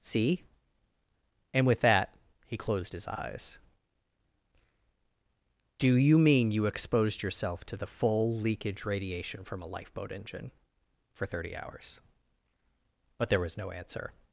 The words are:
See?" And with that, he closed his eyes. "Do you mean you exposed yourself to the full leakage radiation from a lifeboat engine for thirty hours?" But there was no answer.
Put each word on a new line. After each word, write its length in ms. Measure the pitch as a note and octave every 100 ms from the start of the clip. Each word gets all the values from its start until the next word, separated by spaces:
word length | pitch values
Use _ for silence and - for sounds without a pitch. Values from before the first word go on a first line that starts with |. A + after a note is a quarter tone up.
See?" 420 | - A#2 A#2 F3+ - _ _ _ _ _ _ _ _ _ _
And 140 | C3 B2+
with 140 | A#2
that, 340 | A#2+ G2 - _ _ _ _
he 100 |
closed 400 | A2+ - G2+ F2
his 160 | F2+ -
eyes. 500 | F#2+ - - - - _ _ _ _ _ _ _ _ _ _ _ _ _ _ _ _ _ _ _ _ _ -
"Do 160 | B2+
you 240 | B2+ C#3+ D#3
mean 340 | D#3 C3+ A2+
you 140 | G#2+ G#2
exposed 560 | - - A#2 G#2+ -
yourself 420 | G2 - F#2+ F2 -
to 100 | G#2+
the 100 | G2
full 480 | - A#2 A2 A2+
leakage 520 | A2+ A2 G#2+ G#2+ G2
radiation 600 | G#2+ G2+ F#2+ F2+ - G#2
from 180 | F#2 F#2+
a 40 | E2+
lifeboat 460 | F2+ F#2+ - G2
engine 400 | G2+ G2+ G2 - _ _ _ _ _ _
for 140 | - G2
thirty 300 | E2+ E2+ F2
hours?" 440 | - - - - _ _ _ _ _ _ _ _ _ _ _ _
But 120 | A#2
there 100 | G2
was 180 | F2 -
no 120 | F#2+
answer. 440 | F2+ - - - - _